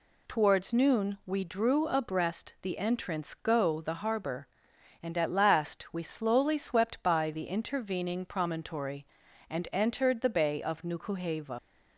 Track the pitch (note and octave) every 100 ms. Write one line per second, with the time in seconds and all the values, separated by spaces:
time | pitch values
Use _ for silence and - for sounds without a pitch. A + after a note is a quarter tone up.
0 | _ _ - A#3 G#3 F#3+ F#3 A#3 C#4 A#3+
1 | G3 G3+ - G3 F3 F#3+ A#3 C#4+ D#4+ C4+
2 | A#3+ F#3 E3+ - - _ F#3+ - G#3 A#3+
3 | - D#3 D3+ - - A#3 F#3 D#3 D#3+ E3
4 | G#3+ A3 D#3 C3 D3 _ _ _ - _
5 | E3+ E3+ D#3 F#3 G#3 E3 D3 - - E3
6 | E3 - A3 A#3+ C#4+ D4+ - A#3 A3+ -
7 | F3+ D#3+ D#3 D#3 D3 G3 A3 C4+ G3+ F#3
8 | F3+ F3+ F3+ G3 E3+ D#3+ D#3+ D#3+ C#3 C#3+
9 | - _ _ - - E3 F3 F#3+ A3 -
10 | C4 A#3+ B3 F#3+ D3+ D3 D#3 D#3+ F3 E3+
11 | - G3 F3+ D#3 D3 B2 _ _ _